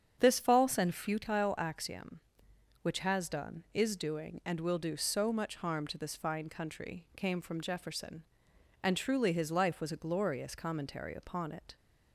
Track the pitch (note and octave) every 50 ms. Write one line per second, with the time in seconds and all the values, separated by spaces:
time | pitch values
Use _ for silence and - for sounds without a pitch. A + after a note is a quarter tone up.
0 | _ _ _ - - B3+ B3 - - - A#3+ B3+ C4 B3+ - - F#3 F3 E3 -
1 | - - G3+ A3 - - G#3+ G#3 G#3 G3+ - - E3 D#3+ E3 - - - F2 F2+
2 | - - - D#3+ _ _ _ - - - - - _ _ _ _ _ F3 D#3+ -
3 | - F#3+ G3 F#3+ F3 - - D3 - - - E3 - _ - - A3 A3 G#3 F3+
4 | - D3+ D#3 D3+ D#3 - E3+ - _ F3+ F3 D#3+ D#3+ F3 F3 E3+ D#3+ E3 D3+ C#3
5 | - - - G#3 G#3 A3+ A3+ A3 G#3+ - - - - E3+ D#3+ D3+ D3 D3 - D#3
6 | D#3 D3 - - - D#3+ D#3 D#3 D#3 D#3 - - E3 D#3 - - - - - F3+
7 | - _ - - - F#3+ F3+ F3 - - E3+ E3 D#3+ - F3+ E3+ - E3 - -
8 | - - - D#3+ - _ _ _ _ - _ - - _ _ _ - F#3+ F#3 -
9 | - - C4+ C4+ A#3+ F#3+ E3+ E3+ D#3+ D3+ E3 F3 F#3+ F3 D#3+ - D#3+ D3 D#3+ D3
10 | - D#3+ E3+ F#3+ G#3 F#3 C#3 B2 C3+ - - - - E3 E3 D3+ C#3 C3 - -
11 | - D#2+ D#2+ - - - - F3+ E3+ D3+ E3+ D#3+ - - - _ _ _ _ _
12 | _ _